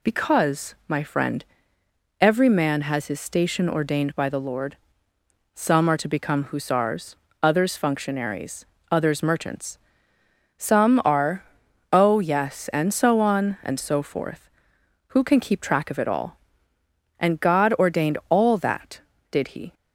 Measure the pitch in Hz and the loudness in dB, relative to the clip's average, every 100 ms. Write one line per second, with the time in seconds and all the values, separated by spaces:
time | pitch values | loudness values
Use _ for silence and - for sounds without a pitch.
0 | - - - 294 151 143 - - - 151 | -2 -4 2 2 2 -2 -12 -18 -6 -4
1 | 151 143 127 127 - _ _ _ _ _ | -2 -2 -2 -4 -10 _ _ _ _ _
2 | _ _ 202 220 262 196 156 151 143 147 | _ _ 2 4 4 4 2 0 -2 -4
3 | - 143 - 175 175 - 175 156 143 147 | -4 -10 -4 -2 -2 0 -2 -2 -2 -2
4 | 143 - 139 139 135 127 139 - _ _ | -2 -2 -4 -4 -6 -8 -8 -10 _ _
5 | _ _ _ _ _ - - 160 165 156 | _ _ _ _ _ -10 2 4 4 0
6 | 151 151 - 143 135 147 - 127 113 - | -2 -6 -2 -4 -4 -10 -4 -2 -2 -6
7 | - - _ _ 156 165 185 - 147 139 | -12 -20 _ _ 2 2 -2 -2 -4 -4
8 | - 139 117 98 - - - _ _ 170 | -6 -6 -6 -8 -12 -16 -20 _ _ 0
9 | 156 147 156 160 - - - - _ _ | 2 0 -2 -2 -6 -12 -14 -16 _ _
10 | _ _ _ _ _ _ - 208 220 254 | _ _ _ _ _ _ 2 4 6 4
11 | - 143 143 185 - _ _ _ _ 180 | 2 0 0 -4 -12 _ _ _ _ 4
12 | 202 214 165 143 139 - - 147 175 - | 6 4 0 -2 -2 -8 -6 -2 -2 2
13 | 247 226 208 202 202 196 - 131 - 147 | 2 4 2 0 -2 -6 -6 -8 -2 -4
14 | 147 - - - _ _ _ _ _ _ | -4 -8 -10 -12 _ _ _ _ _ _
15 | _ 262 262 277 - 202 - 143 - 143 | _ 0 2 0 2 -4 0 -2 -2 -4
16 | 117 82 60 _ _ _ _ _ _ _ | -2 -4 -6 _ _ _ _ _ _ _
17 | _ _ 170 160 175 180 214 220 180 170 | _ _ -2 2 2 4 2 2 2 2
18 | 156 151 _ 175 233 214 120 - - - | -2 -2 _ 2 2 0 -2 -4 -10 -20
19 | _ _ _ 147 135 - 175 _ _ | _ _ _ -4 -4 -10 -16 _ _